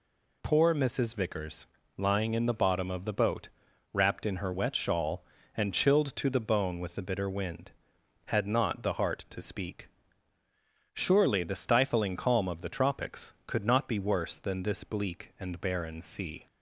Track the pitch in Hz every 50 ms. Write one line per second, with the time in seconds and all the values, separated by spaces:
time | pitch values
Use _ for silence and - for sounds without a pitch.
0 | _ _ _ _ _ _ _ _ - - 156 151 165 170 165 147 135 123 - -
1 | 120 110 - 104 95 - - 82 78 78 - - - _ _ _ _ _ _ -
2 | 98 98 101 104 110 113 113 117 117 120 117 104 101 95 92 92 90 92 92 90
3 | 95 107 101 - 120 101 82 - - - _ _ _ _ _ _ _ _ - 98
4 | 98 98 98 - - 107 95 87 101 95 92 90 104 131 - - - - 90 85
5 | 78 76 85 - _ _ _ _ _ _ _ - 104 101 98 - - 139 139 151
6 | 151 139 - - - 135 127 127 113 110 110 104 98 92 87 87 90 85 - -
7 | 90 92 95 98 98 98 95 101 95 90 82 - - - - _ _ _ _ _
8 | _ _ _ _ _ - - 107 95 101 107 117 110 87 - - 113 101 92 -
9 | 104 87 - - - _ - - - - - - 95 82 - - - - _ _
10 | _ _ _ _ _ _ _ _ _ _ _ _ _ _ _ _ _ _ _ -
11 | - - 185 208 196 139 104 95 87 82 98 - - - 120 123 135 - - 113
12 | 107 95 92 87 - 127 123 110 95 90 85 85 82 85 - - 127 139 139 -
13 | - - - - - - _ _ _ - - 113 101 110 123 131 - - 113 101
14 | 95 104 101 90 85 - - - - 98 95 95 90 104 101 - - _ 110 104
15 | 101 95 85 _ - - _ _ 98 90 87 85 - 95 92 90 85 80 80 80
16 | 80 - - - 95 78 78 82 - _ _ _